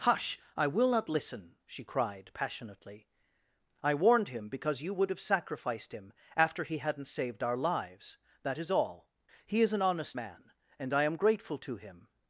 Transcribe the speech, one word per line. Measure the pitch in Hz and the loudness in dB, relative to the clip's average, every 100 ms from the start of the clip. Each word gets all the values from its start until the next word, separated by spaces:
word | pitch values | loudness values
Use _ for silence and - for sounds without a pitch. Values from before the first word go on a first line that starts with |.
"Hush! | 240 - - - - - | 2 2 0 -4 -8 -2
I | |
will | 147 165 254 | 0 2 2
not | 240 214 | 2 0
listen!" | 156 - 117 85 _ | 0 0 -4 -12 _
she | _ - | _ -14
cried, | 117 135 110 98 98 | -4 -2 -2 -4 -16
passionately. | - 131 - 110 98 101 104 _ _ _ _ _ _ _ _ | -6 -6 -6 -10 -14 -16 -18 _ _ _ _ _ _ _ _
"I | 147 | 0
warned | 147 196 240 196 | 4 6 6 2
him | 123 107 | -6 -8
because | 131 151 143 | -4 -2 -2
you | 160 | -2
would | 185 190 | 0 0
have | 185 | 0
sacrificed | - 190 - 147 139 117 - | 2 2 0 -6 -4 -2 -4
him | 113 98 - - | -6 -12 -20 -4
after | - 160 - | 2 2 2
he | 156 156 | -6 -2
hadn't | 147 143 | -2 -2
saved | 139 - 127 110 | 0 2 0 -2
our | 120 | -2
lives. | 123 160 160 90 92 - - _ _ | 0 0 0 -4 -10 -10 -10 _ _
That | 135 135 | -6 -4
is | 165 | 2
all. | 185 104 87 _ _ _ - | 2 2 -4 _ _ _ -20
He | _ 214 | _ 4
is | 220 | 4
an | 208 | 4
honest | 190 175 147 | 2 0 -2
man, | 127 110 90 _ _ _ _ | -4 -8 -12 _ _ _ _
and | 131 | -2
I | 139 | 2
am | 151 165 | 2 4
grateful | 208 220 - 143 | 2 2 -2 -6
to | - 107 | -6 -8
him. | 104 87 104 _ | -10 -18 -20 _